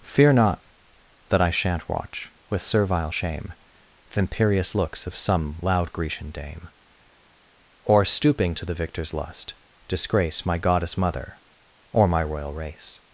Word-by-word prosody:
Fear 140 +4 +5
not 115 -5 +3 0.7
that 95 - +3
I 90 -1 +2
shan't 90 -2 -2
watch, - - -8 0.2
with - - -3
servile 90 -7 +1
shame, 80 -2 -6 0.6
Th' - - -7
imperious 100 -1 +1
looks - - -1
of - - -9
some 80 -5 +4
loud 90 -2 -1
Grecian 80 -2 -6
dame; 75 +5 -13 1.2
Or, 105 -1 +5
stooping 95 - +3
to - - -7
the 90 - -5
victor's 80 -1 -5
lust, 75 -2 -5 0.3
disgrace 80 - +3
My 85 -2 -2
goddess 90 0 0
mother, 85 -8 -4 0.5
or 105 -2 +4
my 80 -1 0
royal 75 -2 -7
race. 80 -1 -8
85 Hz, 140 wpm, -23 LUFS, 80-95 Hz, 1.2 s, Fear